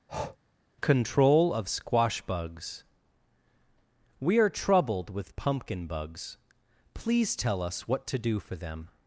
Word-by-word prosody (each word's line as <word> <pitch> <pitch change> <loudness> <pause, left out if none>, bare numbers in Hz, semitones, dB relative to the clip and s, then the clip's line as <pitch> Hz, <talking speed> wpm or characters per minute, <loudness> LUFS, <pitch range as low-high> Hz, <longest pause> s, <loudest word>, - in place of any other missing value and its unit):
Control 140 +6 +5
of 110 -4 -4
Squash 115 -2 +1
Bugs. 85 -3 -7 1.4
We 180 - +2
are 220 -2 +7
troubled 130 - +1
with 100 -1 -9
pumpkin 120 -11 -3
bugs. 80 0 -8 0.6
Please 230 -2 +1
tell 100 -7 -1
us 90 +4 -6
what 130 +3 -1
to 130 - -3
do 115 -2 -1
for 95 - -10
them. 80 -1 -10
115 Hz, 120 wpm, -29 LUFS, 90-140 Hz, 1.4 s, are